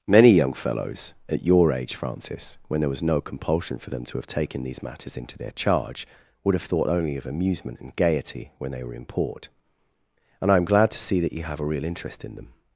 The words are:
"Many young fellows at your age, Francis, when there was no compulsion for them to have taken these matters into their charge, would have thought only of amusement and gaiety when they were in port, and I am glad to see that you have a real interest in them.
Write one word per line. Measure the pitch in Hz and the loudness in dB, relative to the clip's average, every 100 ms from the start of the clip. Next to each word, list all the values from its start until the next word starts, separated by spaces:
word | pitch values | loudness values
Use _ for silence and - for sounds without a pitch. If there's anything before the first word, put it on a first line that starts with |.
| - | 8
"Many | 104 120 | 10 10
young | 90 65 | 8 4
fellows | 67 65 55 50 - - - - | -2 -4 -4 -6 -8 -12 -14 -6
at | 73 | -4
your | - 90 82 | 4 6 6
age, | 65 62 | 2 -6
Francis, | - 64 55 - - - - - | -6 -6 -8 -10 -8 -10 -12 -6
when | 78 | -2
there | 73 | 0
was | 67 | 0
no | 82 78 | 0 0
compulsion | - 69 - 82 - 62 | -2 -8 -2 -2 -2 -8
for | - | -8
them | 64 | -8
to | 60 - | -6 -8
have | |
taken | - - 76 69 | -6 -4 -2 -4
these | 64 65 | -8 -8
matters | 64 64 - | -10 -12 -12
into | - 62 - | -12 -12 -12
their | 55 | -10
charge, | - 104 85 55 - - - _ _ | -2 2 2 0 -10 -12 -18 _ _
would | 98 | 0
have | 90 | 0
thought | - 85 73 | 0 0 2
only | 87 80 69 | 0 -2 -4
of | 64 | -6
amusement | 76 95 87 - 58 | -2 -2 -2 -6 -12
and | 64 | -14
gaiety | - 85 76 - 62 - _ | 0 2 2 -4 -10 -14 _
when | 67 | -10
they | 65 | -8
were | 62 | -10
in | 58 | -12
port, | 60 - 69 50 - _ _ _ _ _ _ _ _ _ | -6 -4 -4 -4 -18 _ _ _ _ _ _ _ _ _
and | 98 | 2
I | 95 | 4
am | |
glad | 87 101 110 | 6 4 4
to | - | 0
see | - 92 | 0 0
that | 85 | 0
you | 82 | -4
have | 80 76 | -8 -4
a | |
real | 76 73 | -4 -2
interest | 78 85 - - | -4 -6 -10 -12
in | 57 | -12
them. | 52 57 _ _ | -14 -18 _ _